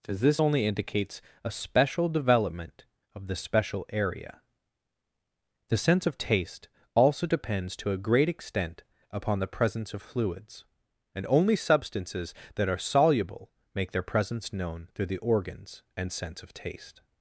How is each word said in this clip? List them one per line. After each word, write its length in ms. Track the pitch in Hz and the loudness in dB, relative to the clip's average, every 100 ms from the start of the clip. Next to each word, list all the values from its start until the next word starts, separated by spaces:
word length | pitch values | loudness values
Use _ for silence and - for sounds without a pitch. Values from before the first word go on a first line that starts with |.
| - | -6
As 140 | 98 | 2
this 200 | 131 151 | 2 4
only 260 | 156 147 | 2 4
indicates 560 | 107 101 - 104 101 - - _ | 2 0 -2 -2 -4 -8 -20 _
a 80 | 113 | -8
special 580 | - - 127 139 - 170 | -8 2 4 4 2 0
development 760 | 160 127 120 98 85 82 - _ _ _ | 0 4 4 4 -4 -10 -14 _ _ _
of 120 | 101 98 | -14 -6
the 80 | |
special 500 | 92 - 110 - 101 - | -6 2 2 2 -6 -4
area. 520 | 107 98 82 78 - _ _ _ _ _ _ _ _ _ _ _ _ _ | -2 -2 -4 -14 -18 _ _ _ _ _ _ _ _ _ _ _ _ _
The 80 | 110 | 0
sense 300 | - 180 170 | 4 2 2
of 100 | - | -4
Taste 520 | - 104 85 - - _ _ | 0 0 0 -12 -20 _ _
also 320 | - 135 147 165 | 4 4 4 -2
depends 500 | 156 - 101 90 - | -2 -2 -4 -4 -4
to 140 | 104 | -4
a 60 | 98 | -2
great 320 | 101 120 156 | 2 4 4
extent 540 | 165 - 104 85 82 _ _ _ | -2 -6 -4 -4 -8 _ _ _
upon 280 | 101 - 101 | -6 -2 -2
the 80 | 95 | -2
presence 460 | - 113 113 107 | 0 0 0 -8
of 100 | 101 | -10
fluids, 640 | - 123 107 87 107 - _ _ _ _ _ | -8 -2 -2 -4 -12 -20 _ _ _ _ _
and 100 | 95 101 | -10 2
only 300 | 139 196 214 | 4 6 2
substances 800 | - 151 - 101 90 95 87 - - | 4 2 2 -6 -4 -6 -6 -10 -12
that 140 | - 95 | -2 0
are 100 | 90 | 0
soluble 720 | - 139 160 131 90 - - _ _ | 0 4 4 4 0 -8 -16 _ _
make 160 | 101 95 | -4 -2
their 120 | 95 | -2
presence 500 | - 110 104 117 - | 0 0 0 -4 -6
known 360 | 98 87 82 82 | -6 -6 -6 -12
through 120 | - 92 | -6 -4
the 120 | 95 | -2
organs 640 | 117 110 90 - 95 - _ - | 2 2 0 -12 -16 -20 _ -8
and 160 | 92 | -6
sense 300 | - 90 85 | -6 -8 -10
of 100 | - | -16
Taste. 480 | - 87 - - _ _ _ | -10 -10 -10 -18 _ _ _